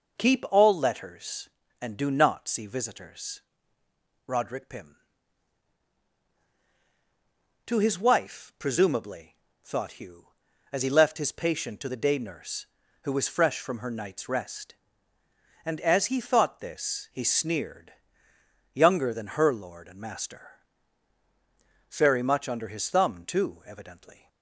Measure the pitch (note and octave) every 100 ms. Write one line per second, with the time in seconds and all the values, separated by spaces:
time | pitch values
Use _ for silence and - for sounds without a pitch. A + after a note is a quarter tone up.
0 | _ - A#3+ C4 - G3 G#3+ F3+ C3 A2
1 | F#2 F2 - - - _ _ _ A#2+ G#2
2 | C#3+ C#3 D3 E2 - - G#2 B2 A#2 -
3 | E2+ - - - _ _ _ _ _ _
4 | _ _ - B2+ A2+ B2+ _ A#2 D2+ _
5 | _ _ _ _ _ _ _ _ _ _
6 | _ _ _ _ _ _ _ _ _ _
7 | _ _ _ _ _ _ - A#3 G#3+ F3
8 | A3+ G#3 G2 - - _ C#3+ B2+ F#3 B2+
9 | G#2 F2+ D#2+ _ _ _ - C3+ G2+ -
10 | F#2+ E2+ _ _ _ _ _ C#3 C3 C#3+
11 | D3+ - D3 - E3+ D#3+ - G#2 C3 A#2+
12 | C#3+ C#3+ G#2+ F2+ - - - _ _ _
13 | - C3+ - - D#3+ - - A#2 B2 A2+
14 | G2+ - - B2+ G2+ - - - _ _
15 | _ _ _ _ _ _ D#3+ D#3+ D#3+ F#3
16 | - B3+ - A#3+ D#3+ - F#2 D#2+ - -
17 | - - A#2+ - D#3+ E3 F#2 - - _
18 | _ _ _ _ _ _ _ C3 D#3+ F#3
19 | C3 A2 G#2 - D#3 A#2 F#2 F2 F2 F#2+
20 | A2 F#2+ - - - - _ _ _ _
21 | _ _ _ _ _ _ _ _ _ -
22 | D3 B2+ B2+ C#3 - A#2 G#2+ G#2 - F#3
23 | F3 F2+ E2+ F3+ E3+ - - G#2 F#2 F2
24 | - - _ _